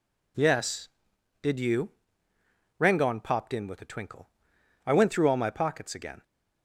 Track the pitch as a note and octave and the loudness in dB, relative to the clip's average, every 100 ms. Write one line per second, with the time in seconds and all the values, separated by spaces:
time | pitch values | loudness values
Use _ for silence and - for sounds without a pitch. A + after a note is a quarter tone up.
0 | _ _ _ - D3+ B2+ - - - _ | _ _ _ 0 2 2 -2 -8 -14 _
1 | _ _ _ _ C#3+ C3 B2 A#2 G3+ _ | _ _ _ _ -4 -2 0 0 -2 _
2 | _ _ _ _ _ _ _ _ F3 F3+ | _ _ _ _ _ _ _ _ 2 4
3 | C3 A2+ - A#2+ - A#2 G2+ F#2 - - | 0 -2 -2 -2 -2 -8 -8 -12 -12 -12
4 | G2 - - _ _ _ _ _ - D3+ | -12 -16 -20 _ _ _ _ _ 2 4
5 | A3 - D3+ C3 A2 - D#3+ - - - | 4 4 2 4 -2 -2 -4 -4 -14 -12
6 | D#2 C#2 _ _ _ _ | -14 -16 _ _ _ _